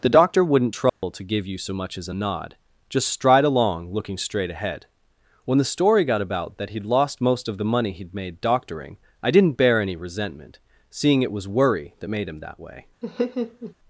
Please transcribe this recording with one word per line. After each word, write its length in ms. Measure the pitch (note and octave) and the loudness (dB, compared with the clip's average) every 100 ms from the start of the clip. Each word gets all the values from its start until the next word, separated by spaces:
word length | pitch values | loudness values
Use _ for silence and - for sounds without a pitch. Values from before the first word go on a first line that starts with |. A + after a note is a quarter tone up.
The 80 | - | 6
Doctor 340 | D3+ F3 F#3 | 6 6 4
wouldn't 300 | F3 C#3 B2 | 4 4 2
trouble 400 | - B2+ _ F2+ | 2 0 _ -10
to 120 | - | -8
give 200 | F#2+ G#2+ | -4 -4
you 120 | F#2+ F#2+ | -4 -8
so 160 | - | -6
much 240 | F#2+ F#2 - | -6 -6 -8
as 100 | F2 | -8
a 60 | |
nod, 460 | F#2 G#2 E2+ D#2 - _ _ _ | -4 -4 -6 -10 -18 _ _ _
just 180 | C3+ - | -4 -2
stride 380 | - C3 C3+ D3 | 0 6 6 6
along 480 | C3 A2 E2+ E2+ | 4 2 0 -6
looking 240 | G#2 - F#2+ | -6 -6 -8
straight 320 | - G#2 F2+ | -4 -4 -4
ahead. 340 | E2 G2+ D2+ _ _ _ _ _ _ - | -4 -6 -8 _ _ _ _ _ _ 0
When 120 | C3+ | 2
the 60 | |
story 400 | C3 - F#3+ A3 | 2 2 4 4
got 160 | C#3+ G#2+ | 2 0
about 380 | F#2+ F#2 E2+ - | -2 -4 -6 -8
that 120 | G2+ | -8
he'd 140 | G#2+ | -8
lost 380 | G2+ B2 C#3+ - | 0 0 0 0
most 260 | B2 B2 - | 0 0 -4
of 80 | G2 | -4
the 80 | |
money 280 | G#2+ A#2+ A2 | 0 0 -2
he'd 220 | F2+ F#2 | -6 -10
made 280 | G2 F#2 E2 | -8 -8 -4
doctoring 560 | A2+ B2 - D#2+ C#2 G2 _ _ | 0 0 -2 -12 -12 -18 _ _
I 60 | A#2+ | 4
didn't 260 | E3 F#3 B2 | 4 4 4
bear 240 | B2+ A2+ | 4 4
any 160 | G2 E2+ | 0 -4
resentment, 600 | F2 F2+ G#2 D2 C#2+ - _ _ _ | -8 -6 -8 -8 -20 -20 _ _ _
seeing 320 | - D3 C#3 | -2 2 2
it 100 | B2+ | 2
was 160 | G2+ G2 | -4 -4
worry 460 | G#2 C3+ F#2 C#2+ _ | 2 2 2 -4 _
that 100 | G2 | -6
made 200 | G#2+ F2+ | -6 -6
him 120 | D#2 | -10
that 180 | D#2 D#2 | -14 -14
way. 280 | D#2+ - _ _ A3 - B3 B3+ A3+ _ A3+ _ | -16 -18 _ _ -14 -4 -4 -4 -8 _ -18 _